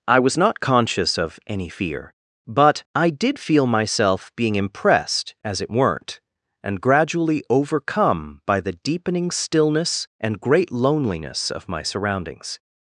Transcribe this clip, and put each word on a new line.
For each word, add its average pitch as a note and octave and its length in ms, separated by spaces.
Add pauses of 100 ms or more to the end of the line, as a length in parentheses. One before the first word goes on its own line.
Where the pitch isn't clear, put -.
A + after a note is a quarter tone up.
I B2+ 120
was C3 180
not G3+ 220
conscious A#2 580
of E2 300
any F#2+ 220
fear, D#2+ 460 (340)
but C#3+ 360 (120)
I E3 160
did B3+ 280
feel C#3+ 280
myself G#2+ 680
being A2+ 200
impressed G2 800 (100)
as F#2+ 160
it - 100
weren't A2 500 (420)
and G2 180
gradually D#3 680
overcome C#3 960
by G2 160
the F#2 120
deepening F3 580
stillness D#3 760 (120)
and A2 220
great D3+ 300
loneliness A#2+ 800
of - 180
my E2 140
surroundings. F#2+ 760 (220)